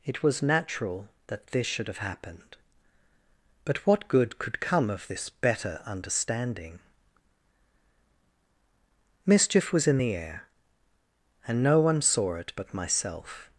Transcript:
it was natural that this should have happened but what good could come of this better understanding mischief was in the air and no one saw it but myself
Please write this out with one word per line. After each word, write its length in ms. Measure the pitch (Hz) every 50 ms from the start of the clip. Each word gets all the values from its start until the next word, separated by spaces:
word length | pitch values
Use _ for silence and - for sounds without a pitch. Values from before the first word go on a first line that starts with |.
| _
it 180 | - 123 - -
was 180 | 151 135 -
natural 680 | 143 139 156 165 160 - - - 120 95 90 95 104 - _ _ _
that 200 | - - - _
this 200 | _ - 127 117
should 220 | - - - 110
have 100 | 107 98
happened 600 | - 107 98 92 - - - 82 87 - _ - _ _ _ _ _ _ _ _ _ _ _ _ _ _ _ _ _ _ _ _ _ _
but 200 | - 139 - -
what 220 | 202 202 202 -
good 320 | - - 131 120 110 - _
could 200 | - - - -
come 300 | - - 185 170 127 101
of 200 | 101 92 -
this 220 | - 95 - - -
better 520 | _ _ - 123 110 - - 101 80 - -
understanding 920 | 117 101 92 90 98 - - - - 113 117 123 123 110 95 82 80 85 87 _ _ _ _ _ _ _ _ _ _ _ _ _ _ _ _ _ _ _ _ _ _ _ _ _ _ _ _ _ _ _ _ _ _ _ _ _ _ _ _ _ _ _ _ _ _ _ _ _
mischief 480 | 190 202 202 - - - 196 - - -
was 140 | 165 -
in 120 | 156 139
the 180 | 131 127 120 98
air 320 | 85 80 80 80 - - _ _ _ _ _ _ _ _ _ _ _ _ _ _ _ _ _ _ _ -
and 160 | - 117 120 127
no 160 | 139 151 160
one 220 | 156 160 160 151
saw 340 | - - - 120 101 90 85
it 180 | 85 87 - -
but 180 | - 95 - -
myself 760 | 98 87 85 - - - 101 82 80 - - - - - - _